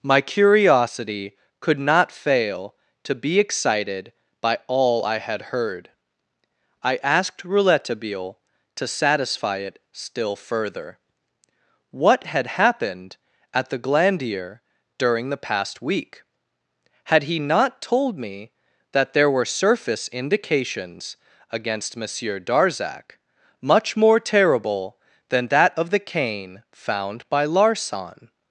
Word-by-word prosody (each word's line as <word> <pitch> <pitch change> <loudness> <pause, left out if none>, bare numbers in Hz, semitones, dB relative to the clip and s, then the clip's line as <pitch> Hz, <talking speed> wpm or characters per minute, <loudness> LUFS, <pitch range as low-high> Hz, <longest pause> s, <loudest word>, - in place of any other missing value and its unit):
My 135 0 +5
curiosity 120 - +3 0.3
could 155 -4 0
not 155 +6 +4
fail - - -1 0.3
to - - -2
be 165 +8 0
excited 105 - -1 0.3
by 115 0 +1
all 125 -2 +2
I 110 +1 -1
had - - -8
heard. - - -4 0.9
I - - +1
asked 185 +1 +1
Rouletabille 115 - 0 0.4
to - - -5
satisfy 135 -8 0
it 100 0 -9
still 100 -1 -6
further. 110 -1 -6 0.9
What - - +4
had - - -2
happened 90 0 0 0.4
at - - -1
the 135 - -4
Glandier 125 - 0 0.4
during 120 -1 0
the 140 - -4
past 100 -6 -4
week? - - -4 0.8
Had 160 -2 +4
he 165 +4 -2
not 165 - +1
told 250 -2 0
me 100 +3 -11 0.4
that 135 -1 +1
there 145 0 +5
were 130 -3 +1
surface 230 +4 0
indications 130 - -3 0.3
against 110 0 -5
Monsieur 110 -2 -6
Darzac 90 - -1 0.4
much 210 +12 +3
more 220 +1 +6
terrible 110 - +1 0.3
than 125 -1 0
that - - +5
of 165 +1 -2
the 205 - +3
cane 105 - -5
found 100 +4 -6
by 145 0 +2
Larsan? 205 +8 0
130 Hz, 115 wpm, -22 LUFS, 105-175 Hz, 0.9 s, more